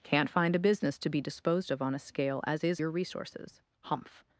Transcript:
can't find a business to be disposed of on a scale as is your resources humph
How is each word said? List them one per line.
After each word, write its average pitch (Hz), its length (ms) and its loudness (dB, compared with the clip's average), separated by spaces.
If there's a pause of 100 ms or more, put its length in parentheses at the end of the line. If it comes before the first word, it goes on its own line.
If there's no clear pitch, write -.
can't 147 260 2
find 175 260 4
a 180 40 2
business 196 400 2
to - 100 -2
be 151 120 0
disposed - 500 -2
of 139 100 -2
on 135 140 0
a 143 40 -6
scale 135 460 -2
as 151 180 -2
is 170 180 0
your 160 120 0
resources - 720 -6 (200)
humph - 420 -6 (160)